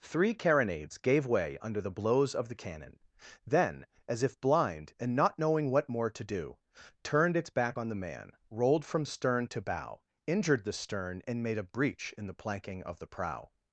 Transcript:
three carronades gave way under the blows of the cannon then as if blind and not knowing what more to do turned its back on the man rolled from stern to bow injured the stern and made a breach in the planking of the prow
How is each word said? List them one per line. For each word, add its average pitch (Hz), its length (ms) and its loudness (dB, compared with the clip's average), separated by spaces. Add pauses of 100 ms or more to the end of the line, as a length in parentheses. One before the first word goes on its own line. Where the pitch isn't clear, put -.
three 196 300 0
carronades 110 640 2
gave 135 300 4
way 85 340 0
under 107 180 -4
the 95 120 -4
blows 120 420 2
of 120 160 -4
the 117 60 -10
cannon 78 420 -12 (480)
then 110 400 2 (220)
as 120 160 0
if - 180 -2
blind 117 580 2
and 123 160 -2
not 165 220 2
knowing 156 320 2
what 135 200 2
more 117 200 0
to - 140 -8
do 90 340 -6 (460)
turned 165 340 4
its 165 140 -2
back 120 280 0
on 117 120 -4
the 107 80 -4
man 67 340 -8 (180)
rolled 131 360 4
from 156 200 0
stern 123 440 0
to 113 120 -6
bow 69 420 -6 (220)
injured 156 400 2
the 104 80 -2
stern 92 540 -6
and 120 160 -4
made 113 160 -2
a 101 60 -4
breach - 520 -4
in 104 120 -8
the 90 40 -8
planking 98 520 -8
of 85 160 -10
the 82 80 -12
prow 76 420 -6 (220)